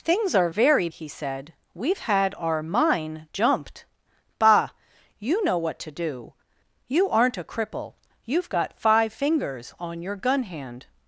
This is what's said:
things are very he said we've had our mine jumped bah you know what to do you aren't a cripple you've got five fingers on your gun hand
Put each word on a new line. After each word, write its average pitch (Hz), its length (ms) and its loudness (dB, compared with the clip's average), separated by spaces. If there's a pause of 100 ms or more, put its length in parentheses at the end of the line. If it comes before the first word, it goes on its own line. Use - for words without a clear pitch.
things 370 300 0
are 180 160 4
very 208 400 2
he 156 220 -8
said 139 440 -6 (220)
we've 262 240 -2
had 196 360 0
our 160 280 -2
mine 160 720 -2
jumped 208 520 -2 (540)
bah 208 300 6 (500)
you 311 240 0
know 214 140 2
what 165 240 -2
to 151 100 -10
do 147 440 -6 (520)
you 311 220 2
aren't 240 280 2
a 175 60 -6
cripple 135 520 -6 (300)
you've 311 240 -2
got - 300 -2
five 220 340 2
fingers 185 680 -2
on 170 240 -6
your 196 120 -6
gun 254 280 0
hand 139 440 -10 (220)